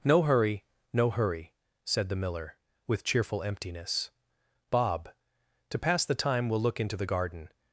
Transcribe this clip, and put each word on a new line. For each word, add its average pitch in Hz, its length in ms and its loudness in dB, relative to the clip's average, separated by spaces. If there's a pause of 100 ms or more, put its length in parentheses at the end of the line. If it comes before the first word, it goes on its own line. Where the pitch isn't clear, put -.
'No 156 200 6
hurry, 113 400 2 (280)
no 120 200 2
hurry,' 87 420 -2 (320)
said 98 240 -2
the 95 60 0
miller, 85 400 -4 (320)
with 113 160 0
cheerful 107 400 0
emptiness. 90 640 -6 (640)
'Bob, 101 380 0 (600)
to - 80 -4
pass 170 280 0
the 135 100 0
time 123 340 0
we'll 110 120 2
look 117 180 0
into 107 180 -2
the 98 80 -2
garden.' 90 460 -2 (240)